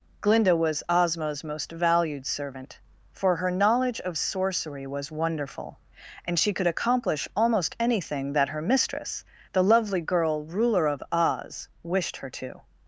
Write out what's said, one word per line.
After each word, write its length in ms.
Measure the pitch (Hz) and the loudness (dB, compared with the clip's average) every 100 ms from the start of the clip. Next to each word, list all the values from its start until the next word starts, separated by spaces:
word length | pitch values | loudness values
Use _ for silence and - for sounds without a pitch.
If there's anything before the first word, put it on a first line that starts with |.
| _ _ | _ _
Glinda 360 | 208 226 196 | 4 6 6
was 260 | 165 160 151 - | 4 2 0 0
Ozma's 540 | 175 170 165 156 147 | 2 2 0 -4 -4
most 280 | 156 151 - | -6 -8 -8
valued 540 | 165 170 170 165 143 | 0 4 4 2 -4
servant, 540 | 131 - 143 131 131 - - - - | -6 -6 -6 -8 -14 -16 -20 -20 -20
for 220 | - 190 | 0 2
her 160 | 165 180 | 2 0
knowledge 500 | 180 208 240 254 233 | 2 4 4 0 -2
of 160 | 185 160 | -6 -4
sorcery 720 | - 190 190 185 160 139 135 | -4 0 -2 -2 -6 -8 -6
was 240 | 143 139 | -6 -6
wonderful, 640 | 151 165 160 139 - - - _ - - - | -2 0 0 -4 -6 -10 -12 _ -20 -20 -12
and 140 | - 175 | -4 0
she 140 | 208 | 0
could 120 | 180 | 2
accomplish 600 | - - 233 254 208 151 - | 0 0 0 0 0 -2 -2
almost 400 | - 233 226 165 - | 0 2 2 -2 -2
anything 500 | 240 226 - 143 139 | 0 0 -2 -4 0
that 160 | 143 143 | 0 0
her 140 | 151 | 0
mistress, 640 | 165 262 - - - - - - - | 0 0 0 -6 -8 -12 -14 -20 -2
the 100 | 190 | 2
lovely 380 | 190 233 214 190 | 4 4 2 -4
girl 460 | 160 180 165 151 | 0 0 2 0
Ruler 420 | 156 180 240 208 151 | -4 0 2 2 2
of 160 | 139 - | -2 -2
Oz, 560 | 165 160 127 - - - _ | 2 2 0 -6 -14 -16 _
wished 320 | 170 185 170 | -2 -2 -2
her 140 | - 131 | -8 -12
to. 320 | - 127 139 _ _ | -10 -10 -12 _ _